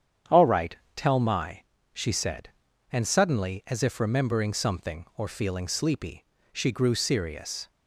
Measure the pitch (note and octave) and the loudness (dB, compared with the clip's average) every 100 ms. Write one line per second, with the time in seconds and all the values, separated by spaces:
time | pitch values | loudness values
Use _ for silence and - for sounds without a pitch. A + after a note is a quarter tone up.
0 | _ _ - E3 D3+ F#2 E2+ - _ - | _ _ 6 8 8 4 0 -10 _ -2
1 | D3 C3 A2+ G2 D#2 - _ _ _ - | 2 4 2 0 -2 -10 _ _ _ -6
2 | - G2 F2+ C#2 - _ _ _ _ B2 | -4 -2 -4 -6 -14 _ _ _ _ -4
3 | A2 - G3 B2 F#2 F#2+ - A#2 C3 - | 0 2 2 2 -2 -6 -6 -2 -2 0
4 | A2 B2+ B2+ A2+ G#2+ - A#2 F2+ F2+ D#2+ | -2 0 0 0 -2 -2 -2 -2 -6 -10
5 | - - G#2 - G2 F#2 F2+ - D3+ C#3+ | -14 -8 -8 -4 -4 -4 -6 -2 -2 -2
6 | - - _ _ _ - C#3 A2 B2 A#2 | -6 -14 _ _ _ -4 -4 0 0 0
7 | - B2 E2 D2 - - - _ | 0 -2 -2 -8 -10 -12 -12 _